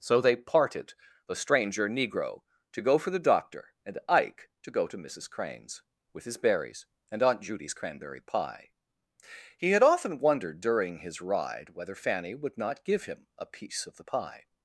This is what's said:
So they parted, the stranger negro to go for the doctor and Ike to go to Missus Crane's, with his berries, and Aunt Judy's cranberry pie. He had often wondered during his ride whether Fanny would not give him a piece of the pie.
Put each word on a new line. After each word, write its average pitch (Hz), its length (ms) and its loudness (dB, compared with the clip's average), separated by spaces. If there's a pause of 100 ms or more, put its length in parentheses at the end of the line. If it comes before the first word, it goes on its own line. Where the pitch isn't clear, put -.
So 120 180 4
they 127 160 6
parted, - 600 0 (320)
the 92 80 -4
stranger 104 540 2
negro 98 520 -2 (300)
to - 100 -8
go 135 180 4
for 185 120 -2
the 185 80 -4
doctor 127 540 2 (120)
and 101 220 -10
Ike - 420 0 (140)
to - 80 -14
go 101 160 0
to 104 100 -12
Missus 82 300 -14
Crane's, 62 560 -10 (300)
with - 100 -12
his 117 140 -10
berries, 82 500 0 (240)
and 107 100 -4
Aunt 127 200 4
Judy's 98 320 -10
cranberry 71 480 -10
pie. 67 500 -6 (840)
He 180 140 0
had 208 120 6
often 262 360 4
wondered 107 420 2
during 98 400 0
his 85 200 -10
ride 76 500 -4
whether 90 260 -10
Fanny 95 400 -4
would 143 200 -6
not 113 280 -4
give 196 220 -2
him 80 200 -10 (140)
a - 80 -8
piece - 400 -12
of - 80 -18
the 85 80 -20
pie. 92 440 -6 (200)